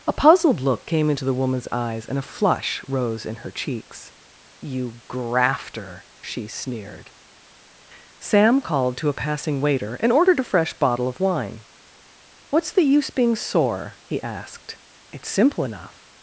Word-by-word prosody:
A - - +2
puzzled 315 - +6
look 130 -3 -1
came 155 -2 +1
into 140 -2 -1
the 135 - +1
woman's 130 -1 -2
eyes 115 -2 -4
and 135 - -5
a 135 - -2
flush - - -1
rose 120 -4 -3
in 110 - -7
her 115 - -11
cheeks. 120 -6 -8 0.5
"You 125 -4 -7
grafter!" 125 +1 -2
she 105 - -7
sneered. 110 -3 -9 1.1
Sam 220 +6 +5
called 130 - -1
to 155 - -1
a 145 - +1
passing 150 0 -3
waiter 130 -6 0
and 235 +1 +2
ordered 345 +2 +5
a - - -1
fresh 170 -8 +1
bottle 125 -1 +1
of 125 - -7
wine. 190 -1 -2 0.9
"What's 315 +1 +1
the 370 - +4
use 285 0 +3
being 240 -3 +2
sore?" 220 - -1
he - - -5
asked. - - -10 0.4
"It's - - -11
simple 260 +8 +3
enough. - - -10
135 Hz, 155 wpm, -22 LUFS, -, 1.1 s, puzzled